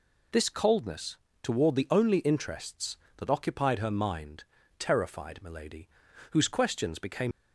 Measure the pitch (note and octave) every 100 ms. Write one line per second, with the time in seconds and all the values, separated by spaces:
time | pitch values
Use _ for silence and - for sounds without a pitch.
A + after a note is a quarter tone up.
0 | _ _ _ A#3 - - G#3 A3+ G#2+ D2+
1 | - - _ _ - A#2 D#3 C3 C3+ F#3
2 | A3+ F#3 D3 D3+ - E2 - - - -
3 | _ - G#2 C3+ - - C#3 A#2 A2 G2+
4 | G#2 D#2+ D2+ D#2 - _ _ _ - C3+
5 | F2 - D2+ D#2+ F2 D#2+ D2+ D#2 F2 _
6 | _ - - D#3 - - - - F#2 D#2
7 | G2 - B2 - _